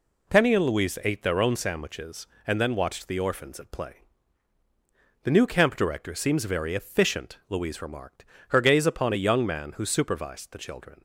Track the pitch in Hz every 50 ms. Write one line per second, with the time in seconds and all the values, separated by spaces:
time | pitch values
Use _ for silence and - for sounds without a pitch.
0 | _ _ _ _ _ _ - 226 226 247 226 202 175 135 110 107 98 90 - -
1 | - 110 104 - - 92 85 92 110 123 123 - - 98 85 80 73 71 - -
2 | 78 82 80 - - _ _ _ _ - 104 104 117 123 123 101 90 85 - -
3 | - - 95 92 92 95 90 - - 69 - - - _ - - 87 - - _
4 | _ _ _ _ _ _ _ _ _ _ _ _ _ _ _ _ _ _ _ _
5 | _ _ _ _ _ 120 143 202 254 - - 175 165 135 - - 101 82 76 -
6 | - - 87 - - 139 151 156 110 95 92 82 78 80 90 101 - - - -
7 | 190 - - - 67 - - _ _ _ 98 90 87 80 76 - - 76 76 71
8 | 65 - _ _ - _ - - - _ - 131 123 131 143 151 151 165 165 -
9 | 131 117 107 101 95 101 113 131 120 101 82 76 73 73 - - 110 - - -
10 | - - 98 80 78 69 65 - - _ - - - - 76 64 - - 76 -